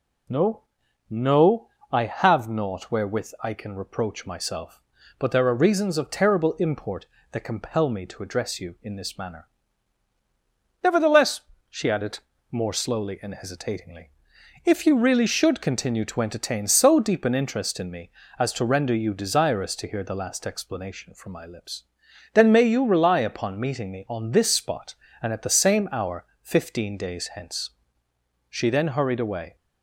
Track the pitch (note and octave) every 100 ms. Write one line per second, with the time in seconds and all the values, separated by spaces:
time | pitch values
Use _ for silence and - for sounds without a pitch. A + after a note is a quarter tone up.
0 | _ _ _ B2+ G3+ A3 _ _ _ _
1 | _ A2 B2+ C#3+ E3+ A3+ _ _ _ B2
2 | A2+ - F#3+ D#3 A2 A2 G2+ F#2 - A2+
3 | G#2 G#2+ - - A2+ G#2+ A#2 G2 F#2+ -
4 | A2+ - - F#2+ - E2+ E2 _ _ _
5 | - _ C3 B2+ B2+ A#2+ F3+ G3 G#3 D#3
6 | C3+ - G3+ F#3+ D#3+ - E3 C#3+ - F2+
7 | - _ _ A#2 - A2 - D#3+ D3+ G#2
8 | F2+ - G2 B2 A2+ - F2+ E2+ G#2+ G2
9 | F2+ - F#2 E2 _ _ _ _ _ _
10 | _ _ _ _ _ _ _ _ F4+ E4+
11 | D#4 D4+ B3+ - _ - _ - B2 G#2+
12 | G#2 - _ _ _ A#2+ A2 G2 - A#2
13 | G2+ F#2+ G2+ F#2+ F#2 F2+ - G2 - E2+
14 | F2 _ _ _ - - - E4 D#4+ C4+
15 | B3 B3 A#3 - D#4+ C4 - B2+ C3 A2+
16 | G#2+ - A2 A2+ - A2 G#2 - C4+ D#4+
17 | G#3+ F#3 B2 B2+ C#3 A2 - - F#2 F2
18 | E2+ - - - A#2+ - A#2+ C#3 C#3 A2+
19 | A2 G2+ G2+ D3 D#3+ G#2+ F#2 - - G#2
20 | F#2 G2 F#2 - G2+ - - F#2 F#2+ -
21 | - E2+ G2 E2+ E2+ E2+ - - _ _
22 | _ - - G#3 A3 A3 A#3 A#3+ B3+ F3
23 | E3 F3 G#2+ - G#2 F#2+ C3 B2+ F#2+ F#2+
24 | G2 A#2 A2+ D#3+ A3+ - - - - -
25 | _ _ A2+ A2 - - F#3+ G#3 G3+ C3
26 | F#2 F2 _ _ - E3 - B2 G#2 G2
27 | F#2+ F2 - G2+ F2+ - - _ _ _
28 | _ _ _ _ _ - A#2+ C3 D#3+ C3
29 | C3+ A#2+ A2+ F#2 D#2 _ _ _